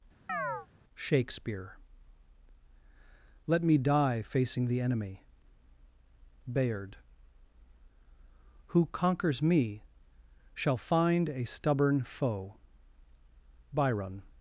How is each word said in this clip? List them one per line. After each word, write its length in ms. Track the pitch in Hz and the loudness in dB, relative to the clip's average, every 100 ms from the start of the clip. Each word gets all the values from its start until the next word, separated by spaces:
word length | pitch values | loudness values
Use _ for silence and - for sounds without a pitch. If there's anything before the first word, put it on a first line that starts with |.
| - _ - 698 494 415 381 _ _ | -20 _ -8 -4 -4 -6 -10 _ _
SHAKESPEARE. 840 | - - 143 120 - - 98 95 - - - - - - - - - - - - - - - - - - | -14 -2 0 0 -8 -10 -10 -12 -18 -20 -20 -20 -20 -20 -20 -20 -20 -20 -20 -20 -20 -20 -20 -20 -14 -2
Let 160 | 170 | 0
me 140 | 165 151 | 4 4
die 440 | 127 147 143 117 | 4 2 2 0
facing 460 | - 131 127 - 123 | -2 -2 0 -2 -2
the 120 | 123 | 0
enemy. 440 | 123 117 101 95 - - - - - - - _ _ - - - - | 0 -2 -4 -12 -20 -20 -20 -20 -20 -20 -20 _ _ -20 -20 -16 -4
BAYARD. 460 | 127 127 104 98 - - - - - - - - - - - - - - - - - - | 0 0 -2 -8 -14 -20 -20 -20 -20 -20 -20 -20 -20 -20 -20 -20 -20 -20 -20 -20 -20 2
Who 200 | 170 165 | 2 2
conquers 500 | - 180 180 170 127 | 0 -2 0 -2 2
me, 420 | 156 175 113 104 - - - - - - - | 4 4 2 -6 -16 -20 -20 -20 -20 -20 -20
shall 240 | - 147 127 | -4 -2 -2
find 520 | - 165 170 170 160 | 0 2 4 2 0
a 140 | 131 | -2
stubborn 580 | 120 - 156 139 143 143 | -6 -2 0 2 4 2
foe. 520 | 123 - 131 101 95 - - - - - - - - - - - - | -2 -4 -2 -2 -8 -16 -20 -20 -20 -20 -20 -20 -20 -20 -20 -20 -6
BYRON. 480 | 139 135 107 95 98 - - | 0 0 0 -4 -10 -16 -20